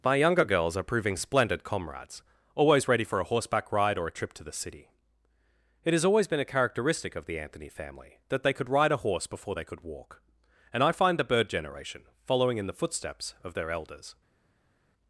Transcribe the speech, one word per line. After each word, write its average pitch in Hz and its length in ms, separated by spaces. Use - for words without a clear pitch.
My 131 120
younger 165 300
girls 85 300
are 95 80
proving 107 320
splendid 101 480
comrades, 76 600
always 143 320
ready 117 160
for 101 160
a 90 100
horseback 113 420
ride 104 280
or 85 80
a 80 40
trip - 220
to - 100
the 76 80
city. - 380
It 165 100
has 165 100
always 202 240
been 151 120
a 135 160
characteristic 127 600
of 80 120
the 82 100
Anthony 76 320
family 71 480
that 135 120
they 135 120
could 127 160
ride 147 220
a 143 140
horse 92 220
before - 260
they 82 140
could - 160
walk, 73 400
and 123 120
I 165 80
find 180 260
the 143 60
bird 117 240
generation 71 560
following 127 320
in 101 100
the 92 120
footsteps - 640
of 85 120
their 82 160
elders. 78 440